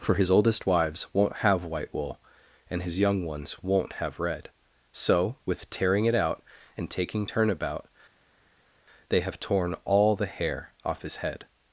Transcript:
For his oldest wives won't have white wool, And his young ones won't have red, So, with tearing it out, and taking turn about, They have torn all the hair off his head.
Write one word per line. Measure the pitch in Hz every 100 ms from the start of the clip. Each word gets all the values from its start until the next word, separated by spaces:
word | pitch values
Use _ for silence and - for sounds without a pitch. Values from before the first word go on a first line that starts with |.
For | -
his | 92 90
oldest | 95 110 -
wives | - 87 80 80 -
won't | 98 101 -
have | 107 92
white | 85 80 -
wool, | 76 71 67 _ _ _ _ _
And | 90
his | 87 87
young | 101 98
ones | 85 73 73 -
won't | 90 95 -
have | - 78 73
red, | 87 80 - _ _ _ _
So, | - - 87 95 135
with | - 87 -
tearing | - 92 98
it | 113
out, | 113 85 - - - - -
and | 85
taking | - 90 107
turn | 101 110 110
about, | 87 76 76 - _ - _ _ _ _ _ _ _ _ - _
They | 95
have | 90 -
torn | - 98 87 90
all | - 101 107 101
the | 101
hair | - 82 67 - _
off | 78 80
his | 78 -
head. | 78 73 - _ _